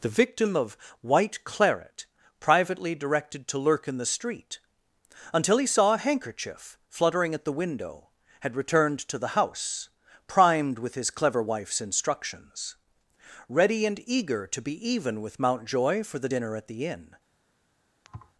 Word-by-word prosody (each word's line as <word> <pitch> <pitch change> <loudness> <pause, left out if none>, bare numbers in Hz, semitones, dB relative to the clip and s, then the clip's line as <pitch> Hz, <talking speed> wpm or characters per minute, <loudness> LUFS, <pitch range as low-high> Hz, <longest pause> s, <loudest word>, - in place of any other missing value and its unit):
The - - -2
victim 225 -4 +2
of 110 -9 -1 0.2
"white - - +2
claret" - - +1 0.3
privately 175 +1 +3
directed 150 -2 -3
to 140 - -2
lurk 155 +2 +2
in 135 -3 -5
the 120 - -5
street, 235 - -3 0.7
until 175 +6 +4
he 270 +1 +1
saw 215 -2 +6
a - - +3
handkerchief 275 +4 -4
fluttering 170 -1 +1
at 150 - -9
the 150 - -1
window 165 +3 -6 0.3
had - - -5
returned 150 +1 +3
to - - -4
the - - -3
house; - - -1 0.4
primed 160 -9 +5
with 125 0 -7
his 130 -3 -1
clever 140 -6 +1
wife's 110 -3 -2
instructions; - - -3 0.7
ready 200 - +3
and 205 -1 -2
eager 245 - -1
to - - -4
be 145 - -6 0.2
even 220 - -2
with 110 +3 -11
Mountjoy 125 - +1
for 185 -8 -8
the 135 -1 -4
dinner 125 -5 -2
at 110 0 -9
the 115 +5 -7
inn. 85 - -9
150 Hz, 150 wpm, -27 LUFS, 125-190 Hz, 0.7 s, saw